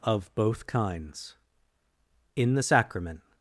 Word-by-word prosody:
Of 105 -5 -1
Both 110 0 0
Kinds 85 - -5 1.0
in 125 +1 +3
the 135 - +2
Sacrament. 85 -10 +1
105 Hz, 105 wpm, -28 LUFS, 85-115 Hz, 1.0 s, in